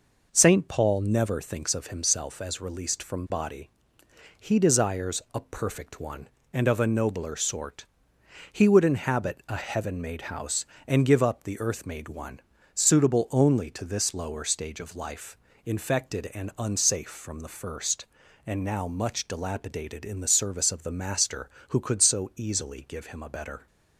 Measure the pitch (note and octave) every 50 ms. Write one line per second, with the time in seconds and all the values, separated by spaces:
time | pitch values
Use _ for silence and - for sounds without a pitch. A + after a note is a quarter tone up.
0 | _ _ _ _ _ _ _ - - E3+ F#3+ G3 - _ - - A2+ G#2 G2+ G2
1 | G2 G2+ A2 A2+ A#2 G#2 F#2+ D2+ - - - D#2+ D#2 - - F2 - - - E2+
2 | E2+ E2+ F2 E2+ D2 C#2 - - F#2+ F2+ E2+ - F#2 F2+ E2+ F2+ F2+ E2+ - -
3 | - - G2+ F2+ F2+ - F#2 E2 D#2 D2+ D2 C#2 C#2 _ _ _ _ _ _ _
4 | _ _ _ - - - _ _ - - G#3 A3 F#3 E3 B2+ A#2+ A2+ G2 F#2+ F#2
5 | F#2 F#2 F2+ - - _ - A#2 - _ - - - F#2+ - - - _ - -
6 | E2 D2+ C#2+ C#2 C#2 - _ _ _ _ - B2+ A#2+ B2 A#2 G#2+ A#2 A2+ A2+ A2+
7 | A2 A2 F#2+ F#2 D#2+ D#2+ D#2 - - - - E2 D2+ C#2 _ - - _ _ _
8 | _ _ _ _ _ _ - - - - _ - G#3 G#3 G3+ F#3+ E3 D#3+ C#3+ -
9 | - C3+ B2+ B2 G2+ F#2 - - _ - G#2+ F#2+ - - - A2 G#2 G2+ F#2 F2
10 | E2+ D#2+ E2 D#2+ - - - - D2+ D#2+ - - - _ - - - - C3+ C3+
11 | C3+ B2 C#3 B2+ B2+ A#2+ A2 _ _ G2 G2 - A2+ A2+ G#2+ - - F2+ E2 D#2
12 | D#2 E2 D#2 D#2+ D2 C2+ C#2 - _ _ _ _ _ _ _ - - - D#3 D3+
13 | C#3 C3 B2 A#2+ A2+ - - C3 C#3 D3 C#3 A2+ E2+ D2 - - F#2+ E2+ G2+ G#2
14 | - - - F2+ E2 D#2 D2+ D2+ D2 - - - D#2 D#2 D2+ - F2 D#2+ - E2
15 | D#2 D2+ D2 - - - - _ _ _ _ _ _ A#2 A2 G#2+ - - C3+ B2+
16 | - _ A2+ F#2 - - - G#2 F#2+ G2 - - A#2 G#2+ G2+ F#2 - - G#2 F2
17 | D2 - - - - E2+ D#2+ D#2+ D#2+ D#2+ - - - F#2 D#2 D#2 - - - -
18 | - _ _ _ _ - - _ _ - G2+ G2 F#2+ G2+ G#2+ G2+ F2+ E2+ F2 F#2
19 | A2+ A#2 - - - - F2+ E2 F2+ F#2 G2 G2+ - - D#2+ D#2+ D2+ D#2 - E2+
20 | F2+ G#2 G#2 F#2+ F2+ E2+ - - G#2+ G2 F2+ F2 - - F#2+ D#2+ - E2+ E2 F2+
21 | F#2 F#2+ G2 - - - - C2 C2 - _ - - _ - B2+ - - A#2+ G2+
22 | - - - G2+ F#2+ - _ - A2+ G#2+ G#2+ F#2 D#2+ C2+ C#2 C2+ C#2 - E2 D#2+
23 | D#2 - - D#2 D2+ D2 C#2 D2 D2+ D2 C#2 - - _ _ _ _ _ _